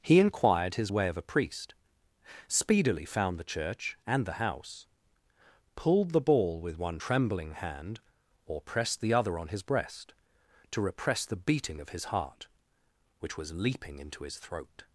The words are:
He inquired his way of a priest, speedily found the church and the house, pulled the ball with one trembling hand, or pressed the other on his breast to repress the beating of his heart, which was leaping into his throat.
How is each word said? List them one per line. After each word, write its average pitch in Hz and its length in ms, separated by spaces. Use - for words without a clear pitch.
He 170 180
inquired 95 560
his 104 160
way 98 200
of 85 80
a 82 40
priest, - 540
speedily 127 580
found 92 340
the 82 40
church - 540
and 123 180
the - 80
house, - 540
pulled 180 360
the 165 100
ball 101 400
with 82 160
one 85 220
trembling 98 560
hand, 82 460
or 76 160
pressed - 400
the 110 120
other 107 260
on 82 100
his 101 140
breast - 500
to 113 100
repress 101 440
the - 100
beating 92 460
of - 100
his - 160
heart, - 420
which - 180
was 78 160
leaping 90 460
into 73 240
his 71 140
throat. - 460